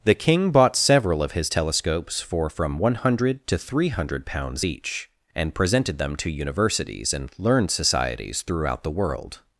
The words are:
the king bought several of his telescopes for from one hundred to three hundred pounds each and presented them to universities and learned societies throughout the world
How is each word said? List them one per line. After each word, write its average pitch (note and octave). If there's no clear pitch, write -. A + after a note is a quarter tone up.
the G#2+
king F3
bought C3
several G#2+
of D2
his E2
telescopes D#2+
for E2
from D2+
one A2+
hundred B2+
to F2+
three D#3+
hundred C#2+
pounds C#2
each -
and D#2+
presented F#2+
them C#2+
to F2+
universities C#2+
and C#2
learned A2
societies B1
throughout D#2
the D#2
world F2